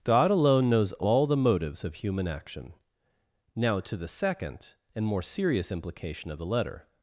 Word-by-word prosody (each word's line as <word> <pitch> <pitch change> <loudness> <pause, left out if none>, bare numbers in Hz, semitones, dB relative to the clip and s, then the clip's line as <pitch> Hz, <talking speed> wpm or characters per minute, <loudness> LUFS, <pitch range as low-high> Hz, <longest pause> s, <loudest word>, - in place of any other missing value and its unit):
God 120 - +5
alone 140 -9 +5
knows 110 -5 +3
all 120 +9 +3
the 145 0 +2
motives 90 - +1
of 90 - -6
human 95 +1 -3
action. 80 -4 -10 0.8
Now, 115 -3 +1
to - - -8
the 85 - -8
second, 170 - -5 0.2
and 110 - -2
more 105 -3 -1
serious 170 - -1
implication 90 -4 -8
of - - -10
the - - -8
letter. - - -3
110 Hz, 170 wpm, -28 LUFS, 90-135 Hz, 0.8 s, God